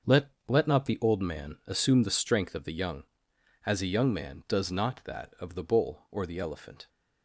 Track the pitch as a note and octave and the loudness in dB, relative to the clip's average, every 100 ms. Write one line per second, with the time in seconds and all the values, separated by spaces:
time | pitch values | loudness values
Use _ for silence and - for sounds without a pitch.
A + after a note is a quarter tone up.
0 | - C#3 C#3+ _ - C3 D#3 C#3 C3+ A2+ | 6 4 4 _ 0 2 4 2 2 0
1 | A2+ G#2+ F#2 D#2 D2 D#2+ - - - B2+ | 2 2 0 -4 -8 -12 -8 -4 4 4
2 | G2+ - - A2+ F2 D#2+ D2 E2 F2+ C#2+ | 4 0 2 0 0 -6 -8 -4 -4 -6
3 | - _ _ _ _ _ - G2+ F#2+ G2+ | -14 _ _ _ _ _ -4 -2 0 2
4 | C3 F#2 C#2 C#2+ - G2+ F2 F#2 A2+ A#2+ | 2 0 -6 -14 -2 -2 0 -2 -2 -4
5 | - A#1 B1+ - F2 D2+ D#2+ A2+ F2+ - | -12 -12 -12 -14 -10 -10 0 2 0 -8
6 | _ G2+ F2 E2+ E2+ C#2 - - - _ | _ -8 -6 -6 -6 -8 -16 -20 -20 _
7 | _ _ | _ _